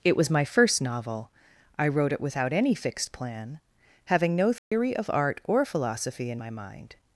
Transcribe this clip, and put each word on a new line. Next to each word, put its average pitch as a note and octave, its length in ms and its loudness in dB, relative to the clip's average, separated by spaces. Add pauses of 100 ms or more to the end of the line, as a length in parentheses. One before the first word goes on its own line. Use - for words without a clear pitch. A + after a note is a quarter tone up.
It F3 140 4
was D#3 140 2
my D3 140 4
first - 360 4
novel; A#2 480 -6 (480)
I D3 100 2
wrote C#3+ 240 2
it C#3+ 80 -2
without C3+ 340 -2
any A#3+ 200 2
fixed - 380 -4
plan, A#2+ 480 -10 (460)
having E3+ 300 2
no F#3+ 160 4
theory A#3+ 460 -2
of G#3+ 140 -4
art C#3+ 320 0
or A#3+ 200 2
philosophy B2 720 -4
in A#2+ 80 -6
my A2+ 140 -10
mind. G#2+ 460 -14 (200)